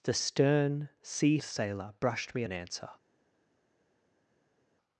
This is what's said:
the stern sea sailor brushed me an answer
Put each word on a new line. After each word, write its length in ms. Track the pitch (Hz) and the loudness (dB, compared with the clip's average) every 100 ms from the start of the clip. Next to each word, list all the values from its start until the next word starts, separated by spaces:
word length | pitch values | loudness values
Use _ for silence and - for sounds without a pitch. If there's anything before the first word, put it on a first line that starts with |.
the 120 | - | 0
stern 720 | 120 - - 139 147 143 143 147 _ | -2 0 4 4 6 2 -2 -6 _
sea 340 | - - 147 151 | -12 2 2 2
sailor 540 | - - 104 101 101 - | -2 -4 -4 -4 -8 -2
brushed 360 | 123 113 - 127 | -2 0 -6 -6
me 80 | |
an 80 | 113 | -4
answer 400 | 90 87 - - - _ _ _ _ _ _ _ _ _ _ _ _ _ _ _ _ _ _ _ | -6 -8 -10 -12 -16 _ _ _ _ _ _ _ _ _ _ _ _ _ _ _ _ _ _ _